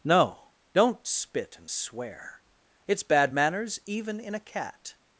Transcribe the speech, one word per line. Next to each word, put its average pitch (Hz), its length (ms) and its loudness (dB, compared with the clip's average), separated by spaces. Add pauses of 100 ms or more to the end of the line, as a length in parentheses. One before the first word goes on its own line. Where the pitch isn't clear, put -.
No, 151 500 2 (200)
don't 220 320 2
spit - 520 -6
and 82 120 -20
swear. - 720 -12 (440)
It's 196 160 -2
bad 143 320 4
manners 170 540 -2
even 214 340 -6
in 214 140 -8
a 214 60 -6
cat.' - 560 -10 (240)